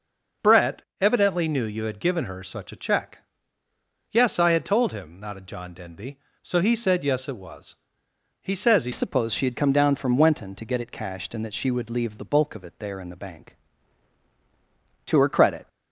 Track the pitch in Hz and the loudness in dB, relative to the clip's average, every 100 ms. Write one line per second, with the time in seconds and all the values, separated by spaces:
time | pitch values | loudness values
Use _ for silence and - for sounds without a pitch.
0 | _ _ _ _ 202 220 127 - _ _ | _ _ _ _ 6 6 4 -4 _ _
1 | 226 220 202 175 160 143 110 107 110 101 | 0 4 2 2 0 0 -2 -2 -6 -2
2 | 170 175 104 92 98 110 - 107 - 202 | -2 -2 -4 -8 -8 -10 -10 -12 -2 -2
3 | - - _ _ _ _ _ _ _ _ | -2 -20 _ _ _ _ _ _ _ _
4 | _ 220 247 - 170 165 - 214 240 113 | _ 2 2 2 2 2 2 0 2 -4
5 | 80 90 104 98 95 98 87 87 87 85 | -10 -12 -10 -10 -10 -10 -10 -10 -14 -10
6 | 120 143 _ _ - 180 196 233 190 180 | -12 -12 _ _ -2 2 2 2 2 2
7 | 143 127 - 113 92 73 - - _ _ | 2 0 -2 -8 -10 -14 -16 -20 _ _
8 | _ _ _ _ - 196 247 208 123 - | _ _ _ _ -6 0 4 4 2 -2
9 | - 131 113 - 127 120 143 139 147 139 | 0 0 0 0 -2 2 2 4 4 2
10 | 131 127 160 151 95 95 110 123 120 - | 0 4 4 2 -6 -10 -6 -6 -6 -8
11 | 104 92 - 113 110 - 131 123 113 120 | -8 -6 -8 -6 -6 -4 -2 -2 -2 -2
12 | 117 107 104 147 147 104 87 _ 104 98 | -4 -6 0 0 0 -6 -14 _ -8 -6
13 | 90 90 98 80 - _ _ _ _ _ | -10 -10 -10 -12 -20 _ _ _ _ _
14 | _ _ _ _ _ _ _ _ _ _ | _ _ _ _ _ _ _ _ _ _
15 | - 151 143 - 113 85 - _ _ | 2 4 4 6 4 4 -14 _ _